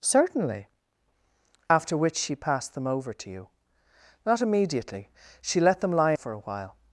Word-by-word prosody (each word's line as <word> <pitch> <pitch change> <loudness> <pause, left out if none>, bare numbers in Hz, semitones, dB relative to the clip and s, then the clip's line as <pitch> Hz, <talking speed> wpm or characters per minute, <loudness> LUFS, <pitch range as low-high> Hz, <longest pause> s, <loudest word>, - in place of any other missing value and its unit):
"Certainly." 265 - +2 1.0
"After 160 0 +4
which 160 +1 +1
she 150 - -1
passed 140 -3 -3
them 135 -2 -6
over 130 -3 -3
to 100 - -13
you?" 95 -1 -14 0.8
"Not 230 +2 +3
immediately. 150 - -1 0.3
She - - +1
let 185 +2 +5
them 195 - 0
lie 160 -2 +4
for 120 - -10
a 105 - -9
while." 100 -2 -10
150 Hz, 155 wpm, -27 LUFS, 110-185 Hz, 1.0 s, let